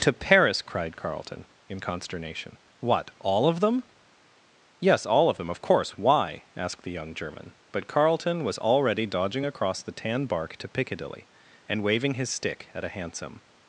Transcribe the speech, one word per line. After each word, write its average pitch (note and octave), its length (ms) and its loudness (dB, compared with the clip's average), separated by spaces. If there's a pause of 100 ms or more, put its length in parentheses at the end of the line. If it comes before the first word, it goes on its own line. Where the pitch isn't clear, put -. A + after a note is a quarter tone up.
"To C#3+ 100 4
Paris!" D3+ 520 4
cried E2+ 340 -6
Carlton, - 480 -8 (240)
in F#2+ 100 -8
consternation. E2+ 760 -8 (220)
"What! A#2 400 2
all G#2 300 4
of E3+ 100 0
them?" A3+ 240 2 (960)
"Yes, E3+ 260 4
all C3 240 4
of - 60 0
them, E2+ 140 -6
of F2 120 -6
course. B2 360 4
Why?" G#2 480 2 (100)
asked - 280 -6
the F2+ 80 -8
young D#2+ 220 -8
German. - 380 -10 (200)
But G2+ 140 -4
Carlton D#3+ 580 2
was G2+ 140 -2
already A2+ 480 2
dodging G2 400 -2
across G#2 380 -2
the - 100 -10
tan B2 340 -4
bark E2 300 -4
to - 100 -12
Piccadilly - 600 -8 (400)
and G#2+ 120 -2
waving A#2 340 2
his B2 140 -4
stick - 460 -6
at F2 80 -6
a F2 60 -6
hansom. E2+ 520 -10 (280)